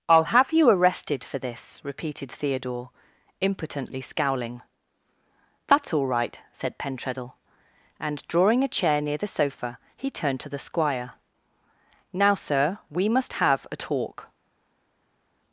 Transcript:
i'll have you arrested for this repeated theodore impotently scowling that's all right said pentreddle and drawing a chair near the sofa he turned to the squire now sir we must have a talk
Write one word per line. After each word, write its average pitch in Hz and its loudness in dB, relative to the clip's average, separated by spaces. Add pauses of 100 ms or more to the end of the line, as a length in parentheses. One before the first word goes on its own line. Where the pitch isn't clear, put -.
i'll 165 8
have 233 2
you 320 6
arrested 180 2
for - -8
this - -4
repeated 143 -6
theodore 127 -4 (500)
impotently 160 -4
scowling 127 -2 (1040)
that's - 2
all 139 0
right 120 -2 (120)
said - -8
pentreddle 131 -6 (640)
and 147 -6
drawing 208 4
a 269 -2
chair 151 2
near 147 -2
the - -4
sofa 135 -4 (180)
he 269 -6
turned 135 -2
to 139 -10
the 139 -8
squire 131 -2 (1000)
now 202 4
sir 156 0 (100)
we 185 0
must 247 0
have 147 2
a - -8
talk - -4 (1200)